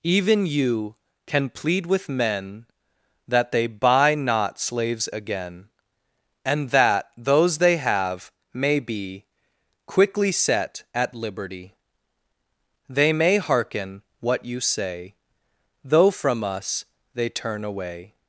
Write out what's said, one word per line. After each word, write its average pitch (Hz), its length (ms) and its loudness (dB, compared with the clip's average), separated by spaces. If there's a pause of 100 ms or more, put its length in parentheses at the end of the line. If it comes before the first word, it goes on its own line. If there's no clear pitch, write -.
Even 196 420 2
you 120 500 0 (320)
can 139 220 0
plead 175 360 -2
with 185 240 -2
men 110 560 -4 (640)
That 120 240 2
they 117 160 2
buy 127 480 4
not 117 440 -2
slaves 117 540 -4
again, 95 520 -8 (760)
And 139 280 -2
that 117 460 4
those 151 420 2
they 175 180 4
have 98 540 -2 (220)
may 143 260 0
be 101 460 -8 (600)
Quickly 202 460 2
set - 520 -2 (100)
at 123 200 -2
liberty. 95 640 -8 (1120)
They 143 240 2
may 165 260 2
hearken 107 640 -2 (180)
what 120 260 -2
you 123 140 -6
say, 92 560 -6 (680)
Though 160 280 6
from 120 320 -2
us 95 420 -6 (280)
they 120 160 -2
turn 107 340 -6
away. 95 500 -8 (140)